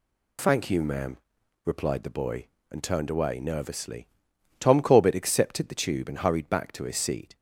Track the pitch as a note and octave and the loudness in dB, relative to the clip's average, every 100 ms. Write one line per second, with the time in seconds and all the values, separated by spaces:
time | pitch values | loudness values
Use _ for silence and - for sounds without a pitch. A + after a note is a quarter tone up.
0 | _ _ _ - D3 C3+ - F2+ D2+ C#2 | _ _ _ -2 0 0 0 -2 0 -4
1 | C2+ C2 _ _ _ _ - - D#2 C2 | -6 -12 _ _ _ _ -6 -2 -2 -4
2 | A#1 C2 B1+ B1 - _ _ D2+ - F2 | -6 -6 -6 -6 -12 _ _ -12 -4 -4
3 | D2+ D#2+ D2+ B1 C#2+ D#2 C2+ - - A#1 | -2 -2 -2 -4 -6 -6 -6 -12 -12 -14
4 | - _ _ _ _ _ B2+ C#3+ C#3 B2 | -14 _ _ _ _ _ 4 4 8 8
5 | F#2 F#2 - - - - - - - C#2 | 8 0 -2 0 0 -2 -6 -4 -4 -4
6 | B1+ C#2+ F#2+ E2 D2+ F#2 - - B1+ - | -6 -2 0 0 -2 -4 -4 -10 -8 -6
7 | - A#1+ - - | -4 -6 -10 -20